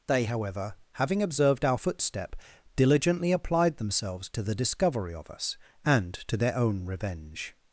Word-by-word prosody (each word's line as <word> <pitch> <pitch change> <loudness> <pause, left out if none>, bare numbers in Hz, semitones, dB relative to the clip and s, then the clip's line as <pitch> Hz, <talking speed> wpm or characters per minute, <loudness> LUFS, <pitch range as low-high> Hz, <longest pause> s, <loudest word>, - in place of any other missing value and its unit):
They, 130 -4 +2
however, 105 -3 -5 0.2
having 190 +10 -1
observed 145 - +3
our 125 - +3
footstep, 120 - -1 0.4
diligently 170 +7 +3
applied 170 -2 +1
themselves 95 -3 0
to 115 - -5
the 110 +2 -3
discovery 115 - +1
of 80 -3 -14
us, - - -3 0.3
and 110 -11 +2
to 115 - -5
their 120 +2 0
own 110 -7 -1
revenge. 90 -5 -8
120 Hz, 150 wpm, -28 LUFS, 95-145 Hz, 0.4 s, observed